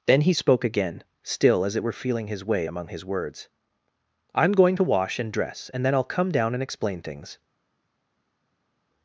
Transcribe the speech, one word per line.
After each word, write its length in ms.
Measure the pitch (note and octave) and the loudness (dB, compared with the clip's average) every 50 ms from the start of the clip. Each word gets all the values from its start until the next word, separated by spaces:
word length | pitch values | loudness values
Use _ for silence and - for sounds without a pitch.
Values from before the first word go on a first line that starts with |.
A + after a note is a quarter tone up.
| _ | _
Then 140 | - C3 C#3+ | 4 4 6
he 120 | D3 F3+ E3+ | 6 2 2
spoke 300 | - - - C3 A#2+ - | 2 4 4 4 4 2
again, 400 | A2+ A2 G#2+ F#2+ F2 F2 G#2 - _ _ _ _ | -2 -2 -2 -2 -2 -6 -10 -16 _ _ _ _
still 400 | - - - - B2+ A2+ F#2 F#2 | -12 -2 4 4 4 6 4 2
as 120 | G2+ G2+ | 0 -2
it 80 | A2 G2+ | -2 -4
were 80 | A#2 | -4
feeling 360 | G#2 - - B2+ A#2+ A#2 A2 | -6 -4 -4 -4 -4 -4 -4
his 180 | G#2 G#2+ F#2+ F#2+ | -6 -8 -8 -2
way 200 | G#2 G#2+ F#2+ E2+ | -2 -2 0 -2
among 240 | E2+ F2 F2 F2 | -4 -4 -8 -8
his 160 | D#2+ - D#2+ F2+ | -8 -10 -12 -8
words. 460 | F#2+ G2 F#2 E2+ D2 D2 - - _ _ _ _ _ _ _ _ _ _ _ _ _ _ _ _ _ - | -4 -4 -4 -4 -6 -10 -14 -20 _ _ _ _ _ _ _ _ _ _ _ _ _ _ _ _ _ 0
"I'm 200 | B2+ C#3+ F3+ G#3 | 2 2 4 6
going 240 | F#3+ F#3 F3+ F#3 | 6 6 6 6
to 80 | F#3 | 2
wash 360 | F#3+ D3 A2 F#2 F#2 F#2+ - - | 2 2 2 2 2 -2 -4 -6
and 140 | A#2 A2 | -6 -4
dress, 380 | G#2 A2 F2 - - - - - | -2 -2 -4 -4 -6 -14 -16 -10
and 100 | - B2+ | -6 -2
then 120 | B2+ C3 C#3 | 0 2 2
I'll 100 | C3+ B2+ | 0 0
come 260 | _ - - F#3 F#3+ | _ -2 -2 -2 0
down 220 | D#3+ C3 A2+ A2+ | 0 0 0 0
and 100 | B2 B2+ | -2 -4
explain 380 | C3 - - _ A2+ G#2 F#2+ E2+ | -6 -8 -6 _ -4 -4 -4 -6
things... 380 | - D#2+ D2 C#2+ E2 - - _ _ _ _ _ _ _ _ _ _ _ _ _ _ _ _ _ _ _ _ _ _ _ _ _ _ _ _ _ _ _ _ _ | -10 -10 -12 -12 -14 -18 -20 _ _ _ _ _ _ _ _ _ _ _ _ _ _ _ _ _ _ _ _ _ _ _ _ _ _ _ _ _ _ _ _ _